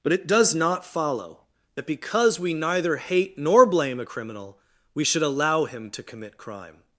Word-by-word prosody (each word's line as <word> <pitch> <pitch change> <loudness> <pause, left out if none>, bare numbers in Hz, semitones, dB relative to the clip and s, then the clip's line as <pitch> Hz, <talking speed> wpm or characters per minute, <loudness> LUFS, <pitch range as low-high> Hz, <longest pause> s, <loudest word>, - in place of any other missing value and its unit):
But 150 - +1
it 185 +1 -2
does 220 -3 +4
not 175 +3 -1
follow 160 -4 -6 0.3
that - - -10
because 215 +8 0
we 175 -1 -3
neither 165 0 -1
hate 185 +3 -2
nor 160 - +7
blame 145 - -1
a 120 - -8
criminal 100 -4 -13 0.4
we 150 - -3
should 165 +2 +2
allow 155 +2 0
him 115 -4 -13
to - - -11
commit 110 -3 -17
crime. 90 -7 -17
155 Hz, 180 wpm, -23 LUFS, 120-180 Hz, 0.4 s, nor